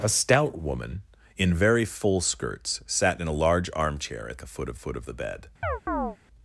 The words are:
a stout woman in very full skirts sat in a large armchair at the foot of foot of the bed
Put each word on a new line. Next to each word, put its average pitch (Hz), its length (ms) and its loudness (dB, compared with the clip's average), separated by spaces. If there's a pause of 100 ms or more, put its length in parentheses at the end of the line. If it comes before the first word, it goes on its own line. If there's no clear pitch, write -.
a 107 60 2
stout - 480 4
woman 69 460 -6 (340)
in 90 160 4
very 110 320 6
full 95 360 0
skirts - 680 -4
sat 90 340 2
in 82 60 -2
a 76 120 -2
large 87 360 4
armchair 71 520 -4
at 58 120 -12
the - 80 -14
foot - 200 -8
of 65 120 -10
foot - 200 -8
of 60 120 -8
the 64 80 -10
bed 55 340 -8 (960)